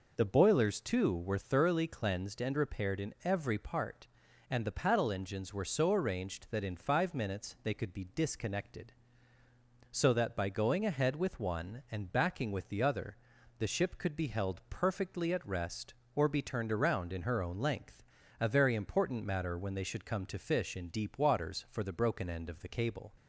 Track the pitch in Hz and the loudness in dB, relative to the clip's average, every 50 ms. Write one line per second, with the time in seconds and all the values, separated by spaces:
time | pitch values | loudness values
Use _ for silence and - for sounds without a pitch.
0 | _ _ _ - 113 98 - 131 175 214 202 139 110 104 - - _ - - 254 | _ _ _ 0 0 4 6 8 8 8 8 6 6 4 2 -2 _ 0 2 2
1 | 226 135 90 85 87 95 98 98 - - 135 135 156 180 175 165 165 160 - - | 4 2 2 0 0 0 -2 -2 0 2 2 4 4 4 2 0 -2 -4 -4 -2
2 | - 104 92 90 92 101 - - 120 131 135 147 147 - - - 104 98 98 95 | 0 0 0 0 -2 -6 -6 -4 -4 -2 0 0 -2 -2 -2 -2 0 0 0 -2
3 | 101 110 - _ - 175 190 175 151 135 143 101 - - - 160 117 - - _ | -4 -6 -8 _ -2 0 0 0 2 0 -2 -2 -2 -4 -4 -4 -4 -4 -8 _
4 | - _ _ - _ _ - - - _ 135 120 107 104 - - - 185 226 220 | -20 _ _ -20 _ _ -20 -20 -6 _ -2 -2 -2 -2 -4 0 2 2 4 4
5 | 156 113 98 95 95 92 104 95 95 - 104 101 92 - - - 156 180 208 202 | 4 2 0 -2 -2 -4 -4 -6 -6 -4 -4 -4 -4 -2 0 2 2 4 4 2
6 | 147 110 92 90 92 98 - - - - - 107 98 95 90 - - - 143 160 | 2 0 0 0 -2 -6 -8 -12 -10 -4 -4 -2 -2 -2 -6 -4 -2 0 2 2
7 | 185 175 - 135 110 98 95 104 - - - - _ 113 107 - 113 98 - 101 | 2 0 0 -2 -2 -2 -2 -4 -6 -12 -16 -6 _ -4 -2 -2 -4 -4 -4 -8
8 | 92 90 - - 160 147 - - - 107 98 101 - - - - - 113 - _ | -8 -6 0 0 0 0 0 -4 -4 -2 -2 -4 -4 -6 -16 -16 -16 -16 -20 _
9 | _ _ _ - _ _ - _ - _ _ _ _ _ _ - - _ - - | _ _ _ -20 _ _ -20 _ -20 _ _ _ _ _ _ -20 -20 _ -2 4
10 | - 135 117 117 117 120 - - 98 98 92 113 107 113 147 190 214 214 151 127 | 6 6 6 6 2 0 0 0 -2 0 2 2 2 4 4 2 0 0 0 2
11 | 131 127 139 151 180 185 - - 110 90 87 82 80 92 110 127 - - 117 104 | 2 2 2 0 -2 -2 -2 -2 -2 0 0 -2 -4 -6 -10 -12 -10 -8 -6 -6
12 | 101 87 - 123 147 180 - - 135 107 98 95 - - 101 98 120 143 131 95 | -6 0 2 2 2 2 0 -2 -4 -2 -2 -4 -4 -4 -2 2 2 2 0 0
13 | - 101 101 - - - - - - - _ - 110 101 - - 170 180 - - | -6 -8 -12 -16 -20 -20 -20 -20 -20 -20 _ -4 -4 -2 2 0 0 0 0 -4
14 | - 170 147 - 160 127 104 113 98 95 92 - - - - - - 190 180 - | -4 -4 -2 -2 -4 -2 0 0 0 0 -2 -4 -10 -14 -4 0 0 0 2 0
15 | 196 185 - 180 170 165 180 175 - 104 95 87 85 85 - - - - - - | -6 -6 -4 -4 -2 0 -2 -2 -2 -2 -2 -2 -2 -4 -6 -10 -12 -14 -16 -20
16 | _ _ _ 147 147 147 147 147 - - - 120 113 110 110 104 131 170 151 98 | _ _ _ 2 2 2 2 0 -2 -2 -4 -4 -2 0 0 2 2 2 2 0
17 | 87 87 92 90 82 117 123 107 90 87 87 98 123 151 127 - - - - - | -2 -4 -4 -4 -2 0 0 0 0 -2 -2 0 0 0 -2 -2 -6 -16 -20 -20
18 | - - - - - - - - 117 110 107 143 139 131 117 107 98 - - 190 | -20 -20 -20 -20 -20 -20 -6 -4 -2 2 4 4 6 6 4 0 -2 2 2 2
19 | 190 185 147 113 104 101 98 95 90 90 87 87 98 98 98 98 92 - - 104 | 2 2 -2 -4 -2 0 0 0 0 -2 -2 -2 -2 -2 -2 -2 -4 -4 -6 -8
20 | - - 113 98 92 - - 92 - - 160 123 92 - - 92 90 85 - 110 | -4 -4 -4 -4 -4 -4 -8 -10 -2 0 0 0 0 -2 -6 -8 -8 -4 -4 -2
21 | 107 - - - 143 147 123 92 82 85 - - - - - 117 104 98 85 - | -4 -4 -2 0 2 2 2 2 0 -6 -6 -10 -12 -8 -6 -6 -4 -4 -2 0
22 | 92 92 87 - 95 87 85 82 82 82 82 - - 90 - - 117 117 101 - | 0 0 0 -2 -4 -4 -4 -6 -6 -8 -10 -10 -12 -8 -4 -2 -2 -2 -4 -6
23 | - 104 - - _ | -14 -14 -18 -20 _